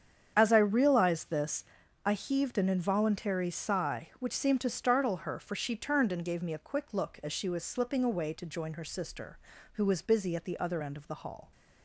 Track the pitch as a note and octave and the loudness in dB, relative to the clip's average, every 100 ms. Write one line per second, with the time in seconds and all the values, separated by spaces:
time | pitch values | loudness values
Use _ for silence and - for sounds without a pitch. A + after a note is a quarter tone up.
0 | _ _ _ - A3 A3 G#3 A3 C#4+ C4+ | _ _ _ 4 6 6 6 4 6 6
1 | F3+ E3 - D3+ D3 - - - _ _ | 4 2 -2 -2 -2 -6 -10 -20 _ _
2 | G3+ G#3 - C4+ C#4 A3+ F#3+ F#3 E3+ G3 | 0 0 0 0 0 0 2 2 2 2
3 | G#3+ G3+ G#3+ F#3 F3+ - - F#3+ D#3 A#2+ | 2 0 -2 -2 -2 -4 -2 0 0 -4
4 | - - B3 - C#4 C4+ B3+ - B3+ B3+ | -8 -8 -6 -2 0 2 0 -2 2 2
5 | C4+ F3+ - B2+ - G3 - A3+ - C#4+ | 2 -2 -4 -8 -6 -6 -4 -6 -2 2
6 | A#3 F3 E3+ E3+ E3+ D#3 - C#4+ - G3+ | 2 0 -2 -4 -4 -6 -4 -6 -2 -4
7 | D#3+ - D3+ - F#3+ F3 - - B3 C4+ | -4 -6 -6 -4 -2 -4 -4 -4 -2 0
8 | B3+ F#3 D#3 D#3 E3+ E3+ D#3+ D#3 D3+ - | 0 0 -4 -6 -8 -6 -6 -6 -8 -6
9 | D#3+ - A2+ - - - - - G3+ F#3 | -8 -8 -12 -14 -20 -20 -12 -2 0 0
10 | - A3 F#3 E3 - - F3 E3+ C#3+ D3 | 2 2 2 -2 -4 -4 -2 -2 -4 -8
11 | D3 D3+ E3 - - _ _ _ | -10 -10 -10 -12 -18 _ _ _